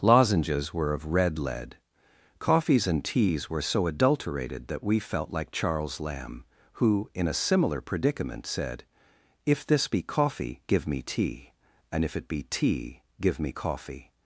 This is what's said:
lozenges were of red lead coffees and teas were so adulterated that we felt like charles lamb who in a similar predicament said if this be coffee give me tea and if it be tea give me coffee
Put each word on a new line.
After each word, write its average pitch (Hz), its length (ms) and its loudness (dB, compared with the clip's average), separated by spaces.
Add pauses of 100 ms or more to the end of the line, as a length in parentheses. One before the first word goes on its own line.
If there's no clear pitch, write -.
lozenges 95 680 6
were 76 200 0
of 76 200 -4
red 90 240 2
lead 62 400 -6 (640)
coffees 160 480 2
and 78 180 0
teas 92 460 0
were 78 100 -2
so 92 240 0
adulterated 73 800 0
that 73 160 -6
we 107 160 2
felt 80 300 -4
like 80 220 -4
charles 78 480 -2
lamb 64 440 -8 (300)
who 104 400 2
in 87 140 0
a 78 80 0
similar 113 460 0
predicament 78 680 -4
said 64 360 -6 (600)
if 143 200 0
this 151 220 2
be 92 140 0
coffee - 640 -2
give 90 220 0
me 69 160 -2
tea 67 500 -4 (380)
and 80 120 0
if 78 120 -2
it 69 120 -6
be 76 160 -4
tea 64 600 -2 (180)
give 85 180 2
me 73 120 -2
coffee 67 600 -8 (140)